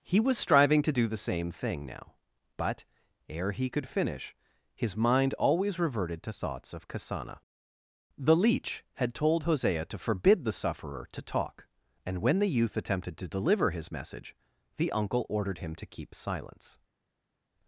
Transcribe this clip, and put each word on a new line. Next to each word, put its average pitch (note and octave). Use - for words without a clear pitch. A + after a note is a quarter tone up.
He F#3+
was B3
striving C#3+
to D3+
do B2
the G#2
same F2
thing E2
now G#1+
but, F#2
ere F2
he B2
could -
finish, A2+
his G#2
mind B2+
always F3
reverted G2+
to -
thoughts C#2
of E2
Kasana. C2+
The D3
leech -
had A#2+
told D#3
Hosea A#2+
to -
forbid D#3+
the A2+
sufferer -
to C3+
talk -
and, F#2
when C#3+
the G#3
youth A#2
attempted F#2
to F2+
deliver B2+
his E2+
message, -
the E3+
uncle G#2+
ordered G2
him D#2+
to -
keep -
silence. -